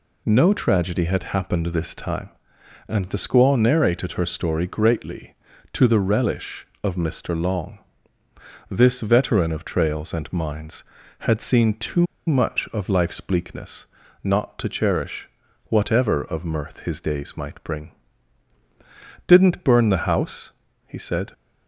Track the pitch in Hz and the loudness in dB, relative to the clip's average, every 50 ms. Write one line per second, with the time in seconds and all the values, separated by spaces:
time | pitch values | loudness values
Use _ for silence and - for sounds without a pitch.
0 | _ _ _ _ _ 120 107 120 147 190 208 - - - 104 90 85 92 85 - | _ _ _ _ _ 2 2 4 4 2 2 0 0 0 0 2 0 -2 -2 -2
1 | 85 82 95 92 - - - 98 92 - 90 85 82 85 82 82 80 - - - | 0 0 0 -2 -2 -2 -4 -4 -2 -2 -2 -2 -2 -2 -2 -2 -4 -4 -10 -10
2 | - 90 85 80 - - _ _ _ _ _ _ _ - - - _ - 107 104 | -6 -6 -6 -6 -8 -12 _ _ _ _ _ _ _ -20 -20 -20 _ -4 -4 -4
3 | 92 95 - 98 - - - 123 123 135 139 123 110 117 147 165 139 98 87 - | -2 -2 -4 -4 -2 2 4 4 4 4 4 2 2 2 2 2 2 0 0 -2
4 | - 87 - - 87 - - - - 82 80 80 87 90 - - 107 110 120 - | -6 -6 -4 -4 -4 -4 -4 -4 -2 -2 0 -2 -2 -4 -2 2 2 2 2 2
5 | - 80 80 - - - _ _ _ _ - - _ _ - - 135 113 117 104 | -4 -12 -12 -12 -14 -20 _ _ _ _ -20 -20 _ _ 0 2 4 4 4 2
6 | 98 95 104 117 127 98 69 - - - - - - _ _ _ - 98 87 90 | 2 2 0 0 0 0 -2 -4 -8 -14 -14 -16 -18 _ _ _ -4 -4 -2 -2
7 | 85 78 - - - - 85 82 85 90 95 87 80 82 92 - _ _ _ _ | -2 -2 -4 -6 -6 -4 -4 -2 0 -2 -2 -2 -6 -8 -14 -20 _ _ _ _
8 | _ _ _ _ _ _ _ - - - - - _ _ 95 98 120 127 - - | _ _ _ _ _ _ _ -20 -20 -20 -20 -20 _ _ 2 4 4 4 4 0
9 | - 104 117 123 139 - - 98 85 82 80 78 - - - 92 82 78 76 76 | 0 2 2 2 4 2 2 2 2 0 -2 -4 -6 -4 0 0 0 2 0 -4
10 | 78 - - 82 78 - - 87 82 76 73 76 78 78 - - - _ _ - | -6 -6 -6 -6 -6 -4 -4 -2 -2 -2 -4 -8 -10 -12 -14 -16 -18 _ _ -20
11 | - - _ _ - - 113 113 - - - 120 117 110 107 - - - - 170 | -20 -20 _ _ 0 0 0 0 2 2 4 4 4 2 0 -2 -6 -2 0 0
12 | 175 - _ _ _ 170 147 131 113 - - - - - - 107 92 - 98 90 | 0 0 _ _ _ 0 0 2 0 0 -2 -8 -8 -4 -6 -4 -2 0 2 2
13 | 87 87 - - - - 92 87 - - - - - - - - - _ _ _ | 2 0 -2 -4 -2 0 0 0 0 -4 -12 -12 -10 -10 -12 -14 -14 _ _ _
14 | _ - _ _ - 98 98 104 98 - _ - - 101 - - 113 104 95 80 | _ -20 _ _ -2 0 0 0 0 -4 _ -8 -6 -6 -4 0 0 0 0 0
15 | 71 - - - - _ _ _ _ _ _ _ _ _ 113 107 101 - 113 120 | -2 -6 -10 -14 -14 _ _ _ _ _ _ _ _ _ 0 0 2 2 2 2
16 | 131 117 85 71 - - 87 78 85 82 80 78 71 71 - - - 85 78 - | 2 2 0 0 -2 -4 -6 -6 -4 -4 -4 -4 -6 -8 -14 -8 -6 -6 -6 -4
17 | - 80 76 71 71 - - 78 73 73 - - _ - 80 76 78 80 _ _ | -4 -4 -4 -4 -6 -8 -8 -8 -10 -10 -10 -12 _ -8 -8 -8 -8 -14 _ _
18 | _ _ _ _ _ _ _ _ _ _ _ _ _ _ _ _ _ _ - - | _ _ _ _ _ _ _ _ _ _ _ _ _ _ _ _ _ _ -20 -20
19 | - - - - _ - 180 180 185 185 170 - _ 135 120 120 117 107 98 82 | -20 -20 -20 -20 _ 6 8 8 8 6 2 2 _ 4 4 6 6 4 2 2
20 | - 95 85 92 156 - - - - - _ _ _ _ _ _ _ _ - - | 2 0 0 0 0 -4 -6 -12 -12 -14 _ _ _ _ _ _ _ _ -12 -12
21 | - - - 85 98 - - _ _ _ _ _ _ | -6 -4 -4 -4 -4 -6 -12 _ _ _ _ _ _